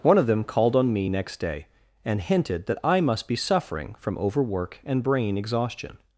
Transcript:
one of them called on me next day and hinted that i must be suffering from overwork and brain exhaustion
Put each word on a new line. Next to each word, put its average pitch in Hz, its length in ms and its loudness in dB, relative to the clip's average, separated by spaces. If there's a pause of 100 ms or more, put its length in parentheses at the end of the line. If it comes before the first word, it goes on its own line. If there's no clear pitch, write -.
one 190 160 6
of 147 100 4
them 110 160 2
called 113 320 2
on 127 160 4
me 98 180 0
next 95 320 -4
day 78 280 -6 (380)
and 104 160 -2
hinted 95 460 0
that 113 160 -2
i 180 180 2
must 120 260 0
be 143 80 -2
suffering 113 640 -2
from 98 180 -4
overwork 101 680 -2
and 131 180 -2
brain 120 340 0
exhaustion 117 640 -4 (200)